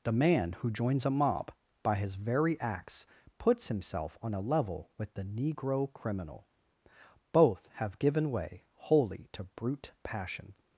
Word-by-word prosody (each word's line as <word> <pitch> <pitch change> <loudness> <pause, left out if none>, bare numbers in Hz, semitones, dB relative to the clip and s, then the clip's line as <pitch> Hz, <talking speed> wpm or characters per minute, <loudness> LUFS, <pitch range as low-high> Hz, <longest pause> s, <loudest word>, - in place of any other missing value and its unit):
The 115 - 0
man 130 - +4
who 120 +6 -3
joins 120 +4 +1
a 135 - +3
mob, 140 0 +2 0.3
by 110 - +3
his 100 -1 -3
very 135 +11 +1
acts, 110 -7 -3 0.3
puts 240 +1 +3
himself 95 -7 -3
on 115 -1 -4
a 95 - -3
level 115 - -1
with 105 -1 -8
the 100 - -6
Negro 135 +4 -2
criminal: 95 -9 -7 0.9
both - - +7
have 110 -1 -5
given 150 +1 +3
way 90 -5 -5
wholly 140 -11 +2
to 105 - -8
brute 120 +9 -6
passion. - - -7
115 Hz, 150 wpm, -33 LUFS, 100-140 Hz, 0.9 s, both